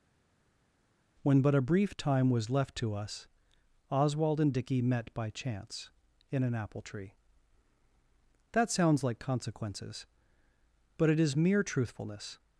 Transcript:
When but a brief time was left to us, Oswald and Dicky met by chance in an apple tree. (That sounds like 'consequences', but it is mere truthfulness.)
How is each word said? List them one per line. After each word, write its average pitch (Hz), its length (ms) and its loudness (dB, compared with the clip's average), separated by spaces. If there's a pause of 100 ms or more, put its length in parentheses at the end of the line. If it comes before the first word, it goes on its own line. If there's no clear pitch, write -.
(1200)
When 139 200 6
but 143 140 4
a 139 60 4
brief 180 360 0
time 131 320 2
was 113 200 0
left 135 260 -2
to 110 180 -4
us, 101 340 -10 (640)
Oswald 151 500 2
and 147 140 4
Dicky 123 280 0
met 120 320 0
by 113 160 -4
chance - 600 -10 (400)
in 135 140 0
an 120 100 0
apple 110 280 -6
tree. 98 320 -14 (1400)
(That 226 180 2
sounds 160 320 4
like 123 160 -2
'consequences', 110 880 -6 (920)
but 160 100 4
it 156 100 4
is 156 180 2
mere 190 280 4
truthfulness.) 107 760 -6 (220)